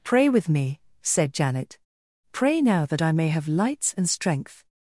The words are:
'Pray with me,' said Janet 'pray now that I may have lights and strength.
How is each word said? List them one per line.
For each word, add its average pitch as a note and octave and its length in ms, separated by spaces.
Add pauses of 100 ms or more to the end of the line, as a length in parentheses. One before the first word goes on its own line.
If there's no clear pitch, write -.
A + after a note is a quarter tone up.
'Pray C4 260
with A#3 200
me,' C#3+ 300 (220)
said D3 340
Janet C3 460 (540)
'pray D4+ 280
now F#3+ 260
that D3+ 160
I D#3+ 80
may D#3+ 180
have D#3 200
lights G#3 480
and F3+ 120
strength. - 580 (200)